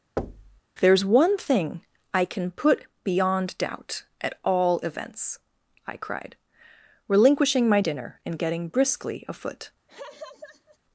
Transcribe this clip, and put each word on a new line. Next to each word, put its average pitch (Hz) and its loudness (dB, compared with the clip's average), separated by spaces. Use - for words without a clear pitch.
"There's 190 6
one 302 4
thing 170 -2
I 185 2
can 180 -6
put - 2
beyond 185 0
doubt, - -8
at - -4
all 180 2
events," - -10
I - -12
cried, - -10
relinquishing 247 4
my 208 4
dinner 147 -4
and 165 -6
getting 165 -4
briskly - -2
afoot. - -12